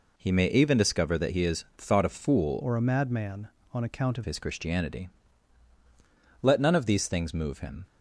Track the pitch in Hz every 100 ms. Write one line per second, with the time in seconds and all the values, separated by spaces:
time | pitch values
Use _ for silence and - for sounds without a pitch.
0 | _ _ 98 92 92 123 147 131 101 -
1 | 82 82 80 90 87 82 - - - 101
2 | 92 - - 131 76 65 127 117 120 131
3 | 139 120 101 98 107 _ _ 123 120 -
4 | 131 123 110 76 - - 82 87 78 62
5 | 90 _ _ _ _ _ _ _ _ _
6 | _ _ _ _ 127 139 143 175 110 101
7 | - 87 82 82 76 67 64 57 95 _